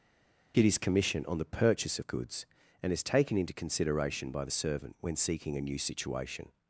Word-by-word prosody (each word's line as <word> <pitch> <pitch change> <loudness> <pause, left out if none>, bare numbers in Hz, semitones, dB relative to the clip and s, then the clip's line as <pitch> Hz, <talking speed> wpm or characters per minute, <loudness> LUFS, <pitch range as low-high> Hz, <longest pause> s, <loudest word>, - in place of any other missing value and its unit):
Get 120 - +9
his 105 -3 +6
commission 95 -5 +2
on 85 +4 -3
the 80 - -2
purchase 115 +2 +2
of - - -7
goods, - - -6 0.4
and 90 - 0
is 85 - 0
taken 135 -6 +3
into 90 - -2
consideration 75 -4 -1
by 70 +1 -4
the 65 - -10
servant 70 -1 -2
when 85 -2 -4
seeking 80 -3 0
a 70 - -3
new 70 0 -4
situation. 65 -1 -4
80 Hz, 190 wpm, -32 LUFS, 70-90 Hz, 0.4 s, Get